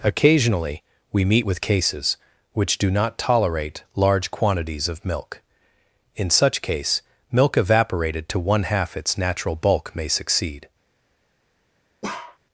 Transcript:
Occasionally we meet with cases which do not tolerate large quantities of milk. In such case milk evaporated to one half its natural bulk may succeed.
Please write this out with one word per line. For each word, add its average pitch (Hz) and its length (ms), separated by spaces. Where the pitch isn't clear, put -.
Occasionally 110 800
we 101 120
meet 107 220
with 95 160
cases - 560
which 101 240
do 98 120
not 104 280
tolerate 82 680
large 98 360
quantities 82 560
of 82 160
milk. 82 380
In 92 140
such - 320
case - 400
milk 131 280
evaporated 90 720
to 95 100
one 98 240
half 98 320
its - 220
natural 90 380
bulk 90 380
may 80 140
succeed. - 600